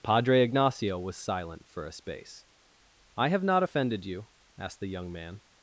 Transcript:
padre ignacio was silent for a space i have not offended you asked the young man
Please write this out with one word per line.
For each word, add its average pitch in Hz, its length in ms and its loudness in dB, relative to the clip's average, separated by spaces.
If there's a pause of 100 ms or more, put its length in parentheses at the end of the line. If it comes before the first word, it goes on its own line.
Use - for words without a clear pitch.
padre 120 380 6
ignacio 123 560 2
was 90 180 -6
silent 85 520 -6
for 80 180 -8
a 73 60 -10
space - 540 -14 (680)
i 127 140 0
have 185 140 0
not 185 200 4
offended 123 440 0
you 95 220 -8 (300)
asked 95 220 -10
the 101 80 -6
young 90 240 -8
man 85 300 -12 (220)